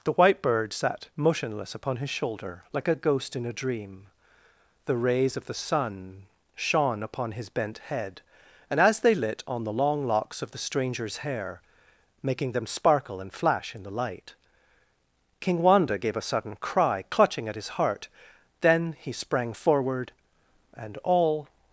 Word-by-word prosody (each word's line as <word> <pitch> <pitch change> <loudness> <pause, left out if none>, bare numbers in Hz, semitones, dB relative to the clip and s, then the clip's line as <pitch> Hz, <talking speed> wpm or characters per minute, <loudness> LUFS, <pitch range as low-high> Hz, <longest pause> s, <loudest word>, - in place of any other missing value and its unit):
The 155 - 0
white 180 +4 +7
bird 110 -2 +1
sat - - -2
motionless 115 - -1
upon 135 -2 -4
his 140 +3 -5
shoulder, 95 -8 -5
like 140 -3 -3
a 165 - +4
ghost 140 -5 0
in 125 -2 -4
a 120 - -5
dream. 105 -6 -6 0.8
The - - +1
rays 125 +2 +2
of - - -7
the - - -7
sun 100 - -3 0.3
shone 135 -9 +1
upon 115 +1 -5
his 115 -3 -9
bent 110 +3 -4
head, 95 -4 -6 0.5
and 145 - 0
as 215 +4 +7
they 235 -1 +7
lit 110 - -3
on 120 -3 -5
the 105 -1 -4
long 140 +3 +1
locks 110 -2 -1
of - - -7
the - - -13
stranger's 125 -6 -3
hair, 105 - -6 0.6
making 130 -1 -2
them 125 -2 -2
sparkle 135 - +2
and 95 0 -11
flash - - 0
in - - -13
the 100 - -12
light, 120 +3 -6 1.1
King 180 -2 0
Wanda 185 -2 +6
gave 110 -2 -2
a - - -2
sudden - - -3
cry, - - +1
clutching 115 - +4
at 105 - -5
his 110 -2 -7
heart. - - -1 0.5
Then 165 -1 +5
he 135 - -8
sprang 120 -1 -2
forward, 130 - +1 0.6
and 110 -2 -12
all 160 -5 +2
125 Hz, 165 wpm, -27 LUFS, 110-150 Hz, 1.1 s, white